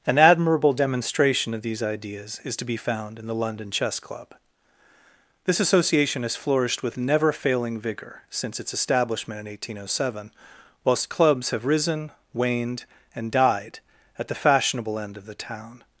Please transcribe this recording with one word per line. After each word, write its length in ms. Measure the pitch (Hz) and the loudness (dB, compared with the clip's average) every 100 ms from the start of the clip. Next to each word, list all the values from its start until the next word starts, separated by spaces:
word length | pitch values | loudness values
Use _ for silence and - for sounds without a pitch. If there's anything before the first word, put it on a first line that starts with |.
| - | 0
An 100 | 135 | 8
admirable 560 | 160 170 165 156 147 | 8 8 4 4 4
demonstration 800 | 131 135 127 120 - 139 127 - | 4 0 0 -2 2 2 2 -2
of 80 | 113 | -4
these 220 | 113 107 | -4 -2
ideas 560 | 110 107 104 101 104 - | -4 -4 -8 -10 -12 -12
is 120 | 139 - | -8 -8
to 80 | |
be 120 | 120 113 | -6 -4
found 420 | - 110 107 110 | -2 -4 -6 -10
in 80 | 110 | -6
the 80 | |
London 340 | 113 113 107 104 | -2 -2 -4 -6
Chess 300 | - 120 - | -4 -2 -4
Club. 300 | - - - - _ _ _ _ _ _ _ _ _ _ | -10 -12 -12 -20 _ _ _ _ _ _ _ _ _ _
This 140 | - 170 | -2 0
association 640 | 190 185 - 151 143 131 | 4 4 4 2 2 -2
has 120 | 120 | -4
flourished 460 | - - 135 123 - | -4 0 2 2 -2
with 160 | 127 127 | -4 -2
never 340 | 127 151 156 | 0 2 2
failing 480 | - 139 127 120 113 | 2 0 0 -2 -4
vigor 420 | 113 107 - - _ | -6 -8 -12 -18 _
since 280 | - 117 113 | -8 -6 -8
its 140 | 104 | -6
establishment 680 | 107 - 131 120 113 - 107 | -6 2 2 2 -2 -6 -10
in 60 | 107 | -10
eighteen 300 | 104 - 104 | -10 -10 -10
oh 80 | |
seven, 460 | 101 - 131 107 107 _ - - - _ | -6 -2 -2 -4 -14 _ -20 -20 -20 _
whilst 260 | 131 123 - | 2 2 -2
Clubs 420 | - 160 131 120 | 4 4 4 0
have 140 | 117 | -2
risen, 440 | 120 156 151 156 151 - _ | 0 0 0 -4 -6 -16 _
waned, 520 | 117 123 120 120 123 - _ _ | -2 0 0 -2 -6 -12 _ _
and 160 | - 113 | -8 -2
died 480 | 131 127 101 104 - _ _ _ - | 4 4 4 -6 -18 _ _ _ -8
at 100 | 123 | -6
the 80 | |
fashionable 640 | - 156 139 - 127 107 107 | 2 4 4 2 -2 -4 -4
end 200 | 104 101 | -6 -10
of 100 | 101 | -14
the 80 | |
town. 480 | 101 - 110 113 123 _ _ | -14 -10 -10 -12 -20 _ _